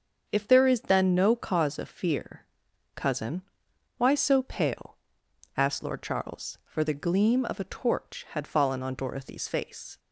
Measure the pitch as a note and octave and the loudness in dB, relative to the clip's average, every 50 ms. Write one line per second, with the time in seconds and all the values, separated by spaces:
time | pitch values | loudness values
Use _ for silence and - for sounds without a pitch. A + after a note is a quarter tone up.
0 | _ _ _ _ _ _ - G#3 G#3 - B3+ B3+ C4 C4 B3+ A3 - - F#3+ F#3+ | _ _ _ _ _ _ -4 -4 4 6 6 6 8 6 2 2 2 2 4 4
1 | F#3+ F#3 F3+ F3+ F#3+ G#3 A#3+ - - - F#3+ E3+ D#3 C#3+ - - - - - - | 4 4 4 4 4 2 2 0 -2 -2 0 2 2 0 0 -4 -8 -8 -8 -4
2 | - E3+ D3+ A#2 - - - - _ _ _ _ _ _ _ _ _ _ _ - | -2 -2 -2 -2 -4 -8 -20 -20 _ _ _ _ _ _ _ _ _ _ _ -4
3 | - C#3 B2+ - A2+ A2+ D#3 F#3 - _ _ _ _ _ _ _ _ _ _ _ | -2 -2 -2 -2 -4 -6 -6 -8 -10 _ _ _ _ _ _ _ _ _ _ _
4 | A#3+ C4 D4 C#4+ - - C#4 C4+ C4 _ - - F3 C#3+ - - - - - _ | 2 2 2 2 2 2 2 2 2 _ -2 0 0 0 0 -4 -12 -20 -20 _
5 | _ _ _ _ _ _ _ _ - _ _ - C#3 C#3 - - - C#3+ C#3+ C3 | _ _ _ _ _ _ _ _ -20 _ _ 0 0 0 -2 -4 -6 -8 -8 -8
6 | - - C3+ B2 - - - - - - - _ _ _ _ D#3+ D#3 D#3 D3 C#3+ | -6 -6 -6 -6 -4 -8 -10 -10 -12 -14 -14 _ _ _ _ -2 -2 -2 -2 -2
7 | - E3+ F3 G3 G#3 A3 A#3+ B3+ B3+ - F#3+ - F#3+ - - - - A#3+ F#3 - | -2 0 2 2 2 2 2 0 0 -2 -4 -6 -8 -10 -10 -4 -2 0 0 -2
8 | _ _ - - - - - D3 D3 - - D3+ C#3+ C3+ C3 C3 C3 C3 C3 - | _ _ -16 -16 -16 -6 -6 -6 -6 -2 0 2 2 2 0 -2 -4 -6 -4 -4
9 | C3+ B2+ - C#3 C3 - - - - - - D3+ - - - - - - - _ | -6 -6 -6 -6 -8 -10 -10 -10 -8 -4 -4 -4 -4 -6 -14 -18 -18 -18 -20 _
10 | _ _ | _ _